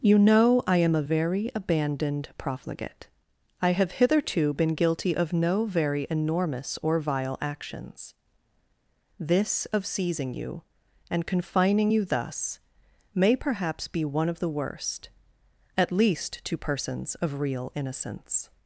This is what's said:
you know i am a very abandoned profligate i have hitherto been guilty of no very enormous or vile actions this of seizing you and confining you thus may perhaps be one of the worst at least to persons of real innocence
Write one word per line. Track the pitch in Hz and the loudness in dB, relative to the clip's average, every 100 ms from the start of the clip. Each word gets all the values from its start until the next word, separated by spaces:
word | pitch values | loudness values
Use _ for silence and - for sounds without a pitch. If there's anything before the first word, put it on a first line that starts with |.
you | 208 208 | 6 8
know | 202 220 240 247 | 8 8 6 4
i | - 175 | 4 4
am | 170 | 4
a | 160 | 2
very | 143 156 165 190 220 214 | 2 0 0 -2 -4 -6
abandoned | 185 160 147 143 147 143 143 - | 0 0 0 0 -2 -2 -6 -8
profligate | 147 131 - 113 - _ - _ _ _ _ _ | -6 -6 -8 -8 -10 _ -20 _ _ _ _ _
i | 180 | 0
have | 180 185 | 2 0
hitherto | - 247 302 - - 147 | 2 4 4 2 0 0
been | 147 160 | 2 0
guilty | 156 165 165 185 | 2 2 2 -2
of | 170 165 | -2 0
no | 170 170 196 | 0 0 0
very | 226 175 147 143 139 | 0 0 0 -2 -2
enormous | 156 156 165 175 127 - - | -2 0 0 -2 -4 -8 -6
or | 156 165 | -2 0
vile | 151 135 131 135 | 0 -2 -4 -4
actions | 147 147 - 110 120 - - _ _ _ _ _ _ _ _ _ _ _ | -6 -8 -10 -10 -12 -16 -20 _ _ _ _ _ _ _ _ _ _ _
this | 156 180 214 - - | 0 2 2 -4 -2
of | 208 | -4
seizing | 190 - 175 160 131 | -2 -4 -2 -2 -4
you | 123 120 160 _ _ _ _ _ | -6 -8 -10 _ _ _ _ _
and | 170 165 | -4 0
confining | 180 - 190 190 208 214 | -2 0 2 4 4 2
you | 220 | 2
thus | 190 127 117 - - - _ _ _ _ _ | 0 -2 -4 -8 -10 -10 _ _ _ _ _
may | 185 196 | 2 4
perhaps | 254 302 196 175 - - | 4 0 -2 -4 -4 -6
be | 165 | -4
one | 151 143 160 | -2 0 -2
of | 165 | -2
the | 170 | -4
worst | 147 135 - - - - _ _ _ _ _ _ | -2 -6 -6 -8 -10 -16 _ _ _ _ _ _
at | - 180 | -2 0
least | 180 226 165 - - | 4 4 2 -6 -10
to | - 165 | -8 -4
persons | - 139 - 131 127 | -2 -4 -4 -6 -8
of | - 165 139 | -4 -4 -2
real | 143 131 127 | -2 -4 -6
innocence | 147 135 127 123 - - - - _ | -6 -6 -6 -10 -10 -6 -8 -8 _